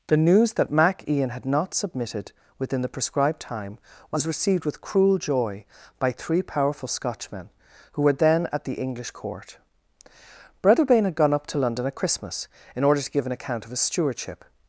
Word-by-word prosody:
The 155 - +4
news 195 +8 +6
that - - 0
Mac 160 +5 +3
Ian 140 -3 +1
had 125 +1 -10
not 145 +7 0
submitted 120 - -4 0.3
within 130 -1 -2
the 125 - -3
prescribed 140 +4 0
time 105 -2 -8 0.3
was 155 0 -1
received 180 +2 0
with 150 - -4
cruel 195 0 +3
joy 120 - -2 0.4
by 130 -2 +2
three 165 +8 -1
powerful 145 -4 -2
Scotchmen - - -6 0.4
who 145 - -2
were 145 -1 +5
then 160 +2 +4
at 145 - -3
the 130 - -4
English 125 -2 -6
Court. - - -11 1.0
Breadalbane 230 +1 +6
had 180 -5 -2
gone 150 -2 +4
up 145 0 -1
to 150 - -3
London 125 -1 -1
at 135 - -3
Christmas - - -2 0.3
in 130 - -1
order 145 0 +5
to 135 - -5
give 140 -3 -1
an 130 - -3
account 120 -2 -5
of 115 - -17
his 125 - -3
stewardship. 145 -9 -1
145 Hz, 185 wpm, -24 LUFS, 125-165 Hz, 1.0 s, news